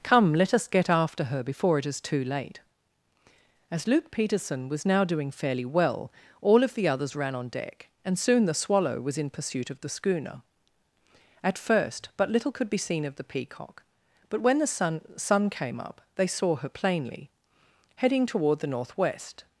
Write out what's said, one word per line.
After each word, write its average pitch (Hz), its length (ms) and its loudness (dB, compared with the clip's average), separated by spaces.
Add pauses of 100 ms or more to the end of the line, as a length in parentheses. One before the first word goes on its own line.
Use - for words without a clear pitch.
Come, 214 300 6
let 180 200 4
us 240 140 2
get 185 220 2
after 165 360 0
her 127 180 -4
before 147 340 2
it 139 80 -2
is 143 160 -6
too 139 220 -2
late." 131 380 -8 (1080)
As 170 180 -4
Luke 285 240 0
Peterson 180 560 -2
was 147 180 -6
now 196 180 4
doing 156 280 -2
fairly 127 320 -2
well, 131 480 0 (300)
all 226 220 6
of 254 100 -2
the 202 140 0
others 139 280 -2
ran 135 200 -4
on 123 120 -6
deck, - 420 -10 (140)
and 185 140 -2
soon 247 280 4
the 160 80 2
Swallow 160 460 0
was 131 180 -4
in 147 120 -4
pursuit - 400 -6
of 135 120 -12
the 147 80 -10
schooner. 170 520 -4 (1000)
At 190 140 0
first - 600 0
but 196 120 2
little 233 220 0
could 226 180 -4
be 214 80 -2
seen 165 280 -4
of 143 100 -8
the - 80 -10
Peacock, - 600 -10 (460)
but 214 120 -4
when 247 160 4
the 302 100 2
sun 160 340 -2 (160)
sun 202 320 2
came 127 300 -6
up - 220 -14 (140)
they 190 120 2
saw 180 300 0
her 139 120 -8
plainly, 156 600 -4 (680)
heading 254 300 2
toward 151 340 0
the 143 140 -4
northwest. - 680 -4 (180)